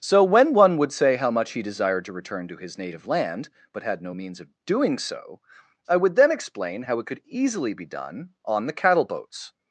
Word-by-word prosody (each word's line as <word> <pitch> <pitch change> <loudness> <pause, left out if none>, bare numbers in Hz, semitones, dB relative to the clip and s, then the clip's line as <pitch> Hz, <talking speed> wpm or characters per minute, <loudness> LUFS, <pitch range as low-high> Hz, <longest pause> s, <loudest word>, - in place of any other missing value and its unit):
So, 200 0 +6
when 235 +10 +6
one 190 -5 +7
would 145 0 0
say 130 -1 +3
how 125 -2 0
much 115 -1 -2
he 120 - -6
desired 95 -3 -3
to 100 - -12
return 90 0 -9
to 90 -1 -15
his 90 -2 -14
native 90 -4 -12
land, - - -3 0.2
but - - -11
had - - -5
no 90 0 -11
means 90 0 -12
of - - -18 0.2
doing - - 0
so, - - -9 0.5
I 175 - +4
would 185 -1 +2
then 285 +3 +7
explain 125 - -6
how 125 -2 -4
it 115 - -8
could - - -10
easily 260 - -3
be 90 -3 -14
done 180 +4 -12
on 105 -1 -2
the 155 - -6
cattle 185 -2 +3
boats. - - -11
125 Hz, 225 wpm, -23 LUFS, -, 0.5 s, one